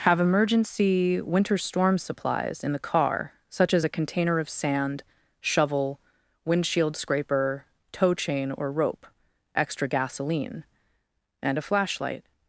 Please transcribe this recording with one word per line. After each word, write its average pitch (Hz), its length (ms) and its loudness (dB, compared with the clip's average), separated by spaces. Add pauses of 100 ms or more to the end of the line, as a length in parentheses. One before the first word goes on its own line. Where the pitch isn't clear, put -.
Have 175 180 4
emergency 190 1000 2
"winter 190 380 0
storm 185 400 2
supplies" - 640 -4
in 147 80 -2
the 143 80 -2
car, - 540 0 (180)
such - 200 2
as 170 140 4
a 156 60 0
container 170 500 0
of 156 80 -4
sand, 139 560 -4 (380)
shovel, 143 580 0 (460)
windshield 165 500 2
scraper, 139 720 -2 (260)
tow 180 220 2
chain 139 380 -2
or 139 200 -4
rope, 147 340 -2 (500)
extra 143 340 -2
gasoline, 143 760 -4 (800)
and 139 160 0
a 151 40 -2
flashlight. 147 600 -2 (240)